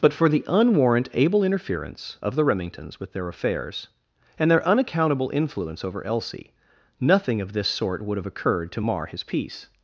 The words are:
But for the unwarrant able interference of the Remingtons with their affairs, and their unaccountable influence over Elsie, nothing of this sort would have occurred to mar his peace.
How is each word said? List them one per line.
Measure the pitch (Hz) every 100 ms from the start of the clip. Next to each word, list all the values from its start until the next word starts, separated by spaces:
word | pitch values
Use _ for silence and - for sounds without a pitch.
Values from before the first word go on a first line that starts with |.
But | 151
for | - 160
the | 151 -
unwarrant | 185 240 185 127 117 123
able | - 156 202
interference | 190 190 - 82 73 - - -
of | 104
the | 131
Remingtons | 147 98 87 - 80 -
with | 98
their | 98 90
affairs, | - 117 82 64 - - _ _ _ _ -
and | 160
their | 165
unaccountable | 170 226 262 165 160 135 131
influence | 143 156 - 80 82
over | 95 95
Elsie, | 92 117 - - - _ _ _ _ _
nothing | 127 190 160 110
of | 98
this | 104 98
sort | - 104 90
would | 104 101
have | 92
occurred | - 131 92 85
to | -
mar | 110 92 78
his | -
peace. | - 165 95 - - _